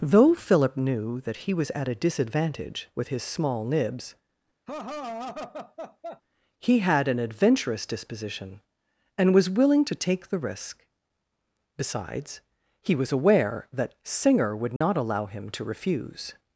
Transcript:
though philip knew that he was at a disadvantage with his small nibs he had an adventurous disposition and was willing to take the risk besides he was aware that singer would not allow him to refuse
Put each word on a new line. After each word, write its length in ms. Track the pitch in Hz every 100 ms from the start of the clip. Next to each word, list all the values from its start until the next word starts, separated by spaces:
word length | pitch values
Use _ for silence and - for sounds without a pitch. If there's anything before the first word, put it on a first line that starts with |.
though 300 | 151 202 294
philip 420 | 339 - 175 135 131
knew 440 | 131 123 110 123
that 160 | 117 110
he 160 | -
was 160 | 180 143
at 160 | - 131
a 60 |
disadvantage 960 | 113 170 - 113 151 160 139 73 - -
with 140 | - 127
his 120 | 123
small 420 | - - 147 120
nibs 520 | 113 156 113 127 - - _ _ _ _ - 294 233 302 247 226 254 302 - 294 - - 302 _ 339 - _ _ _ _
he 200 | - 247
had 280 | 185 147 135
an 100 | 120
adventurous 680 | 117 110 208 254 - 107
disposition 760 | - 113 - 113 107 - 95 98 _ _ _ _ _ -
and 160 | 190
was 160 | 190 180
willing 360 | 190 277 285
to 100 | 285
take 340 | 170 - 185 -
the 80 | 185
risk 480 | 123 95 - - _ _ _ _ _ _ _ _ _ -
besides 640 | 139 117 92 131 147 - _ _ _ _
he 120 | -
was 200 | 147 131
aware 560 | 135 165 208 104 110 -
that 240 | 127 120 _
singer 500 | - - 277 254 110
would 200 | 107 120
not 240 | 127 160 180
allow 300 | 113 104 104
him 220 | 107 101
to 120 | -
refuse 680 | 107 110 190 143 - - - - _